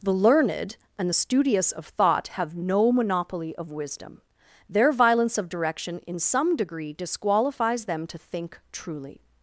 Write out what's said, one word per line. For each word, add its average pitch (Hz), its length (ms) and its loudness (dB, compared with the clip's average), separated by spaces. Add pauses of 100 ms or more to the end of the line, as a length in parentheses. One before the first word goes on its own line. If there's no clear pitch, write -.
The 196 80 0
learned 190 640 4 (200)
and 180 120 0
the 175 40 0
studious 254 580 2
of - 160 -12
thought 175 420 2
have 170 260 -6
no 190 380 2
monopoly 180 640 -2
of 165 140 -10
wisdom. - 500 -10 (480)
Their 233 240 4
violence 233 440 4
of 180 120 -4
direction 170 580 -4
in 175 120 -6
some 302 360 0
degree 165 380 -4
disqualifies 226 920 0
them 165 220 -4
to - 120 -14
think - 400 -8 (120)
truly. 143 500 -10 (220)